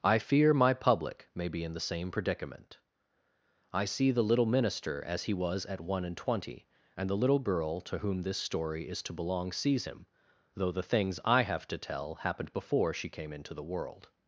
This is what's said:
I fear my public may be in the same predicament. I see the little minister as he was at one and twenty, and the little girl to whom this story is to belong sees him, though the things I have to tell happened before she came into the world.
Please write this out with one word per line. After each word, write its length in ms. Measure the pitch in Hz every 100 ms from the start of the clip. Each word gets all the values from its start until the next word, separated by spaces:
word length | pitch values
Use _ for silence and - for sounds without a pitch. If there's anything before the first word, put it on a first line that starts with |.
I 140 | 92 113
fear 340 | - 143 151
my 220 | 147 127
public 540 | 127 - 101 71 - -
may 120 | 87 87
be 160 | 82
in 100 | 82
the 60 | 82
same 300 | - 85 90
predicament. 720 | 107 95 90 73 58 - - _ _ _ _ _ _ _ _ _
I 140 | 92
see 240 | 101 - 135
the 140 | 120
little 240 | 107 120 113
minister 560 | 131 110 - - 73
as 200 | 73 87
he 80 | -
was 300 | 95 87 95 -
at 120 | 95
one 260 | 87 95
and 120 | 90 87
twenty, 480 | - 117 - 62 _ _ _ -
and 100 | 95
the 100 | 98
little 200 | 127 139
girl 440 | 113 87 78 87
to 180 | - 87
whom 240 | 101 92
this 160 | 90 98
story 500 | - 90 80 80 76
is 140 | 92
to 100 | -
belong 380 | 85 85 90 90
sees 340 | - 143 135
him, 240 | - - - _ _ _ _
though 160 | - 92
the 140 | 87
things 340 | - 113 95 90
I 180 | - 123
have 240 | 101 82 -
to 120 | 82
tell 360 | - 71 73
happened 380 | 80 - - 76
before 400 | 98 - 139 87
she 160 | 80 87
came 240 | - 76
into 220 | 73 73
the 80 | 78
world. 460 | 78 90 71 - - _